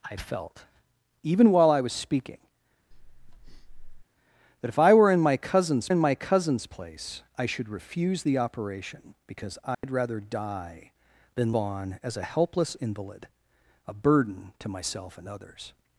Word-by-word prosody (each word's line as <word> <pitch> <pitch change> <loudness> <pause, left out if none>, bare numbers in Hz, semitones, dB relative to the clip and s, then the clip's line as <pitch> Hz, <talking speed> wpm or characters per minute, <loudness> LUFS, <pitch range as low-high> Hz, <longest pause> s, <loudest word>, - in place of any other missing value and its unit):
I - - -12
felt, - - -11 0.6
even 200 +9 +6
while 170 -3 +7
I 145 -3 +4
was 120 -3 -5
speaking, 135 -4 -4 2.2
that - - -6
if - - -9
I 160 +6 +9
were 215 -2 +9
in 180 -2 +4
my 150 -4 +3
cousin's 165 -5 0
in 185 -2 +2
my 150 -4 +3
cousin's 155 - 0
place, 80 -4 -13
I 125 - -3
should 120 -1 -5
refuse 170 - -4
the 140 -3 0
operation 105 -5 -7
because - - -12
I'd 130 +1 -7
rather 120 -4 -3
die 100 -6 -10 0.4
than 120 -1 -1
on 100 -3 -5
as 120 -2 -7
a - - -7
helpless 170 -1 -1
invalid, 105 -4 -9 0.6
a - - -11
burden 105 -6 +1
to 110 - -10
myself 95 -1 -8
and 90 +2 -17
others. 100 -2 -15
125 Hz, 145 wpm, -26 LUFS, 100-155 Hz, 2.2 s, I